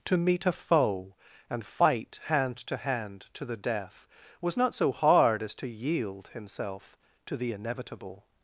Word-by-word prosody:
To 185 - +3
meet 180 +2 +2
a 180 - +5
foe 95 - +1 0.3
and - - -5
fight - - +2
hand 135 -5 +1
to 125 - -5
hand 110 -8 -4
to 145 - -8
the 120 -2 -5
death 105 -2 -5 0.3
was 175 +3 -2
not 250 0 +3
so - - +2
hard 115 -8 +6
as 105 -1 -4
to 130 - -6
yield 110 - -4
himself 100 -3 -8 0.3
to - - -4
the 120 -1 -3
inevitable. 115 +3 -8
120 Hz, 165 wpm, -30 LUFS, 105-155 Hz, 0.3 s, hard